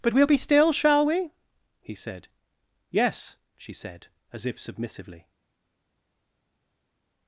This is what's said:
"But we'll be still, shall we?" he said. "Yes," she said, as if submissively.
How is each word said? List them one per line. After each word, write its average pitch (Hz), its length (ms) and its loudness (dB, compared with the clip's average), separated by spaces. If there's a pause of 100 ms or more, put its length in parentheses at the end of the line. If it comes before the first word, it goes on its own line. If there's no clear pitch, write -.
"But 226 140 2
we'll 277 160 6
be 285 100 4
still, 302 340 4
shall 294 320 4
we?" 320 280 0 (500)
he 107 140 -10
said. 92 320 -12 (640)
"Yes," 208 440 -2 (200)
she - 180 -16
said, 87 320 -14 (260)
as 107 140 -10
if 123 140 -4
submissively. 92 640 -10 (2000)